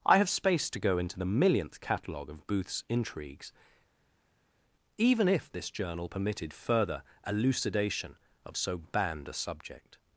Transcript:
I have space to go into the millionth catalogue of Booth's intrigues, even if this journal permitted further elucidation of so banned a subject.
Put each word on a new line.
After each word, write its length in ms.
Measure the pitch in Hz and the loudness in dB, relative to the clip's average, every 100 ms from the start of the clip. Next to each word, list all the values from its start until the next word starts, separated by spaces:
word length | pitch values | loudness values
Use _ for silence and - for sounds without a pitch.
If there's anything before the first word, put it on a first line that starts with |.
I 120 | - 196 | 6 6
have 120 | 175 | 6
space 400 | - 190 175 - | 0 2 0 -2
to 80 | - | 0
go 180 | 101 90 | 2 2
into 220 | 90 92 | 0 -2
the 60 | |
millionth 540 | 92 110 190 120 78 - | 0 4 4 4 -2 -10
catalogue 500 | - 104 - 76 73 | -4 -2 -2 -8 -8
of 180 | 76 - | -12 -2
Booth's 360 | 101 95 - - | -2 -2 -8 -4
intrigues, 640 | 120 113 - 73 69 - _ _ _ _ _ _ _ _ _ _ _ _ _ _ - | -2 -2 -8 -12 -14 -18 _ _ _ _ _ _ _ _ _ _ _ _ _ _ 2
even 320 | 240 233 185 | 4 6 4
if 220 | 185 - | 4 0
this 200 | 90 - | -8 -8
journal 380 | - 90 85 87 | -4 -4 -2 -4
permitted 480 | 98 101 104 78 | -2 -2 -2 -8
further 480 | - - 117 95 71 - _ - | -8 0 2 2 -2 -8 _ -4
elucidation 880 | 104 127 127 107 104 104 - 73 69 _ _ - | 2 2 2 0 0 0 -4 -8 -16 _ _ -10
of 100 | 80 | -6
so 220 | - 90 | -4 -4
banned 500 | 80 104 92 78 69 | -2 0 0 -4 -8
a 60 | |
subject. 640 | - - 78 - 69 _ - _ | -6 -6 -8 -10 -16 _ -20 _